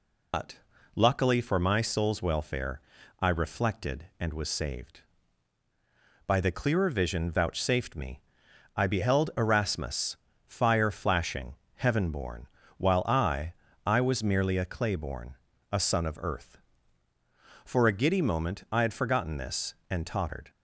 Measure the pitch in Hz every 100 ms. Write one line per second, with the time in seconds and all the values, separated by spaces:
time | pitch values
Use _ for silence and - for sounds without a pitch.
0 | _ _ _ 80 - - _ _ _ -
1 | 113 127 127 123 - 92 90 104 113 -
2 | 107 104 87 78 - 67 67 65 _ -
3 | - _ 92 82 78 - 117 - 73 65
4 | 80 _ 85 78 76 - 76 62 65 -
5 | _ _ _ _ _ _ _ _ _ _
6 | _ _ - 95 90 - 143 170 196 110
7 | 87 90 82 87 82 - - 123 - 76
8 | 65 65 _ _ _ - _ - 98 95
9 | 113 139 156 - 110 107 101 - 60 -
10 | - - _ _ _ - 117 113 107 -
11 | 104 90 85 - 62 - _ _ 127 113
12 | 87 73 62 58 64 _ - _ 92 92
13 | - 131 101 71 80 - _ _ - 113
14 | 127 127 107 98 95 92 90 - 117 90
15 | 76 64 60 65 _ _ _ 98 - 90
16 | 82 78 85 69 - - _ _ _ _
17 | _ _ _ _ - - - 127 117 98
18 | 143 190 139 82 82 101 - 113 113 -
19 | 120 127 80 73 64 - - - _ 92
20 | 80 101 85 - - _